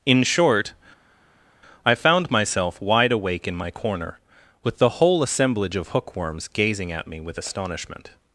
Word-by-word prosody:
In 130 -2 +6
short, 125 -8 +3 1.1
I 120 0 +5
found 160 +7 +3
myself 95 -6 0
wide 115 +5 +4
awake 95 -6 -2
in 90 - -5
my 85 -1 -7
corner, 95 -6 -6 0.4
with - - -4
the 120 -3 +3
whole 170 -2 +5
assemblage 125 -8 0
of - - -5
hookworms 80 -2 -5
gazing 105 -5 -1
at 80 -1 -8
me 80 -2 -12
with 80 +1 -12
astonishment. - - -8
105 Hz, 150 wpm, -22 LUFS, 90-125 Hz, 1.1 s, In